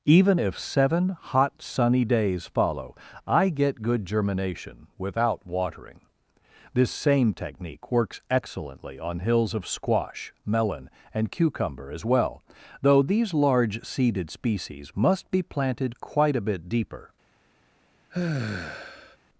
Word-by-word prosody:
Even 185 +4 +8
if 100 - -1
seven 170 +7 +2
hot 135 -2 +1
sunny 125 0 +2
days 105 -7 +1
follow - - -1 0.3
I 195 - +5
get 140 -6 0
good 115 -2 0
germination 95 -3 -3
without 110 +4 -1
watering. 90 0 -5 0.7
This 125 0 +4
same 135 -7 +3
technique 80 - -10
works 120 -3 0
excellently 70 - -3
on 85 +1 -5
hills 115 +3 +2
of 110 -5 -4
squash, - - -2
melon 105 -11 -1 0.2
and 110 -2 -2
cucumber 70 - -1
as 85 - -9
well, 125 +1 +2 0.4
though 140 0 +7
these 205 +6 +1
large 125 -7 +3
seeded 110 - -1
species 75 - -5
must 145 - +2
be 185 0 +2
planted 130 -5 -3
quite 150 -2 +2
a 110 -3 -4
bit 90 -5 -3
deeper. 115 -1 -4
115 Hz, 120 wpm, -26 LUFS, 95-140 Hz, 0.7 s, Even